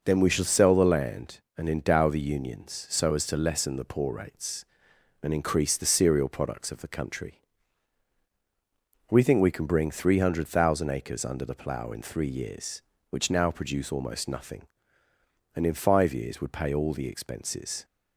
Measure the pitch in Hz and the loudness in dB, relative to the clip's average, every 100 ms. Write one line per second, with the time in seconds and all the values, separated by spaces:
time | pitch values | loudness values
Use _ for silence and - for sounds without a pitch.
0 | - 95 92 - 90 - 95 92 92 80 | 2 4 4 4 0 6 6 8 6 4
1 | 64 50 - - _ - 80 78 76 80 | -2 -8 -14 -18 _ -6 -2 -2 4 4
2 | 78 76 71 73 64 53 - - - - | 4 2 -2 -4 -6 -10 -14 -16 -6 -2
3 | 80 76 - 76 80 73 73 65 62 - | 0 0 -2 -2 -2 -2 -4 -6 -8 -4
4 | 69 53 52 _ - - - _ _ _ | -4 -6 -12 _ -12 -12 -14 _ _ _
5 | _ _ 73 76 - 80 73 - - - | _ _ -4 -2 0 0 0 -2 0 4
6 | 90 73 67 - 65 - - - - - | 4 4 0 -2 -4 -4 -10 -12 -10 -8
7 | 65 - - _ _ _ _ _ _ _ | -8 -10 -14 _ _ _ _ _ _ _
8 | _ _ _ _ _ _ _ _ _ _ | _ _ _ _ _ _ _ _ _ _
9 | _ 120 127 123 92 - 76 82 78 - | _ 4 6 6 4 2 0 0 0 0
10 | 90 95 92 82 78 85 82 76 76 69 | 2 4 2 0 0 2 2 2 -2 -4
11 | - 62 60 65 64 64 - 64 58 55 | -6 -8 -6 -6 -8 -8 -8 -6 -8 -12
12 | 60 82 71 65 55 50 - - _ _ | -8 -4 -4 -4 -8 -10 -12 -14 _ _
13 | _ 67 - 90 87 - 69 69 69 71 | _ -4 0 2 2 0 -6 -4 -4 -6
14 | 62 57 - 64 - 50 - _ _ _ | -6 -8 -6 -8 -8 -16 -16 _ _ _
15 | _ _ _ _ _ - 82 80 - 98 | _ _ _ _ _ -2 -2 2 4 6
16 | 90 64 57 - - - 76 71 76 73 | 4 0 -8 -8 -10 -4 -2 -2 -2 -4
17 | 65 - - 58 - - - - - _ | -8 -8 -10 -10 -8 -10 -10 -12 -14 _
18 | _ | _